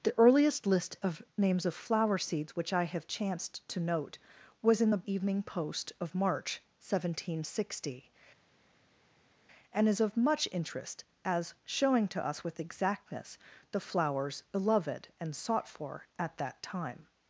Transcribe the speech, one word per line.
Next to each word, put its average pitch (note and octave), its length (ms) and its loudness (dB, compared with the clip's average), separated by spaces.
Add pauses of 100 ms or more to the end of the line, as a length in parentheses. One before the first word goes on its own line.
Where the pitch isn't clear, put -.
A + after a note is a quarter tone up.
The - 140 0
earliest C#4 480 8
list F#3+ 380 2
of F3 180 -2 (160)
names F#3 280 2
of E3+ 100 0
flower A3 420 2
seeds D#3 380 -4
which E3+ 180 -2
I F3+ 120 2
have D#3+ 200 -6
chanced - 640 -6
to - 100 -4
note E3 380 -2 (460)
was A3 180 4
in A3 80 4
the G#3 200 2
Evening G3 360 -2
Post - 560 -6
of E3+ 160 -6
March, F3+ 480 -2 (160)
seventeen E3+ 640 -2
sixty, - 680 -6 (1600)
and G#3+ 160 4
is G#3 120 2
of G#3+ 160 2
much C#4 340 2
interest - 540 -6 (200)
as F3 300 -2 (100)
showing B3+ 440 2
to - 180 -4
us D3 160 -4
with E3 180 -6
exactness - 760 -4 (320)
the G3+ 100 -2
flowers C#3+ 640 -2 (100)
beloved F#3+ 560 0 (120)
and D#3+ 160 -6
sought - 320 -2
for C#3 400 -10 (100)
at E3 200 -6
that C3+ 260 -6
time. - 420 -8 (240)